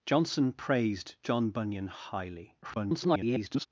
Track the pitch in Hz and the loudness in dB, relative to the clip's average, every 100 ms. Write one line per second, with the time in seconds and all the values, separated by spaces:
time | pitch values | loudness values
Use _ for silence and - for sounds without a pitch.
0 | - 143 165 - 131 - - 131 113 98 | 4 4 4 4 2 0 0 2 2 -2
1 | - - - 120 113 107 107 101 95 - | -8 -8 -2 2 2 0 -4 -4 -6 -8
2 | - 101 92 87 87 _ - 113 101 - | -8 -6 -6 -10 -14 _ -8 -4 0 0
3 | - - 113 120 101 135 - | 2 2 2 0 -2 -4 -4